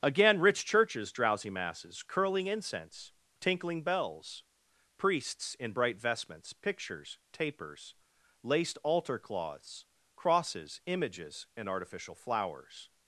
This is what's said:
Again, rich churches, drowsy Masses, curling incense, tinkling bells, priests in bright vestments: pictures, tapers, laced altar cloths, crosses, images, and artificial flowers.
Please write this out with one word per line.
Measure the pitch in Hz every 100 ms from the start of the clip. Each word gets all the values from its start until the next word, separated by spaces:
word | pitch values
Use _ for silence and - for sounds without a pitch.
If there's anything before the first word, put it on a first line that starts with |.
Again, | 143 139 214 202
rich | 190 196
churches, | - 208 220 117 101
drowsy | - 113 104 107
Masses, | 92 87 82 85 85
curling | - 185 196 190 190
incense, | 220 - 92 80 - - _ _ _
tinkling | 190 180 175 165
bells, | 156 185 113 78 - - _ _ _ _ _ _
priests | 196 165 - - - -
in | 120
bright | 107 123 98
vestments: | 120 113 - 80 -
pictures, | - 202 190 - 80 71 - _
tapers, | - 156 - 78 73 - - _ _ _ _
laced | 117 151 170 -
altar | 147 170 160 120
cloths, | - 98 80 71 - - - _ _
crosses, | - 180 170 165 - 76 - -
images, | 185 131 90 76 - - -
and | 101
artificial | 95 87 92 -
flowers. | 82 - 113 95 69 65 - - _